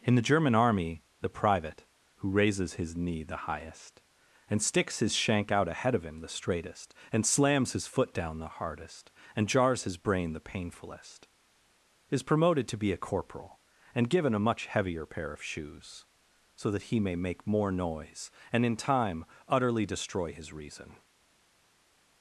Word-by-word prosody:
In 120 - +5
the 120 -2 +4
German 145 -4 +6
army 95 -9 +3 0.2
the - - -2
private - - 0 0.3
who 100 - -4
raises 100 -3 +3
his 85 -2 -6
knee 85 -2 -3
the 80 - -8
highest 80 +1 -9 0.5
and 105 - +1
sticks 180 +11 +2
his 110 -3 +1
shank 105 -3 +3
out 100 -2 +4
ahead 125 +10 -1
of 115 - +1
him 80 -1 -12
the 80 0 -13
straightest, 85 +1 -5 0.2
and 110 -2 +2
slams 140 -3 +5
his - - -4
foot - - 0
down 80 -1 -5
the 80 0 -11
hardest - - -10 0.2
and 105 - +1
jars 125 +2 +4
his 95 -2 -5
brain 90 -3 -1
the 80 - -10
painfulest, 90 -5 -12 0.8
is 135 -2 0
promoted 155 0 +4
to 120 - -5
be 105 -2 0
a - - -3
corporal - - -7 0.3
and 120 0 +2
given 145 -10 +3
a 105 - +1
much 115 +2 +1
heavier 90 -7 -1
pair - - -8
of - - -14
shoes, 75 -2 -10 0.5
so 110 - -2
that 100 - -3
he 120 - 0
may 95 -4 -1
make 90 0 -5
more 105 -1 +2
noise 85 -5 -5 0.2
and 120 +1 +4
in 115 -2 +1
time 110 - 0 0.2
utterly 125 -5 +3
destroy - - -4
his - - -14
reason. 75 -2 -15
105 Hz, 170 wpm, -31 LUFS, 85-120 Hz, 0.8 s, German